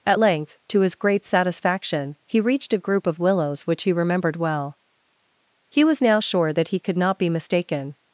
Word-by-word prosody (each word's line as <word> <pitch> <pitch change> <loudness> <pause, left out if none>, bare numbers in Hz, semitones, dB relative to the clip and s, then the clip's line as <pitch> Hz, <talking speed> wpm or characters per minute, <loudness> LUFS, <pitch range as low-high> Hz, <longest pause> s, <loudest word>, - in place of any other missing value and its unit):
At 200 0 +4
length, 180 -9 +1
to 205 -2 +2
his 185 -2 +2
great 205 -1 0
satisfaction, 180 -5 -1
he 225 - +2
reached 255 +2 -1
a 220 - +3
group 195 0 -2
of 170 -1 -1
willows 170 -6 0
which 165 -1 -1
he 190 - +3
remembered 170 -1 0
well. 150 -4 -3 0.9
He 295 +1 +5
was 310 -3 +3
now 215 -3 +5
sure 175 -7 +1
that 165 +1 0
he 190 - -2
could 180 +1 -4
not 185 +1 +1
be 180 -2 0
mistaken. 165 -4 -3
180 Hz, 190 wpm, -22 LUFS, 165-200 Hz, 0.9 s, He